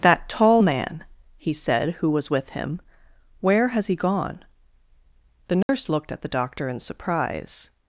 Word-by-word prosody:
"That -, -, +6 dB
tall 225 Hz, +1 st, +6 dB
man," 165 Hz, -, +1 dB, 0.3 s
he 160 Hz, -, -3 dB
said, 150 Hz, +1 st, +1 dB
"who 160 Hz, -, +1 dB
was 150 Hz, -1 st, 0 dB
with 135 Hz, -2 st, -1 dB
him: 165 Hz, +5 st, -6 dB, 0.6 s
where 210 Hz, +6 st, +4 dB
has 215 Hz, -4 st, -1 dB
he 185 Hz, -, +1 dB
gone?" 180 Hz, +1 st, -2 dB, 1.0 s
The 180 Hz, -, 0 dB
nurse 255 Hz, +4 st, 0 dB
looked 155 Hz, -1 st, -2 dB
at -, -, -9 dB
the 150 Hz, -, -6 dB
doctor 130 Hz, 0 st, -3 dB
in 125 Hz, -2 st, -6 dB
surprise. -, -, -4 dB
165 Hz, 160 wpm, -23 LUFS, 150-200 Hz, 1.0 s, That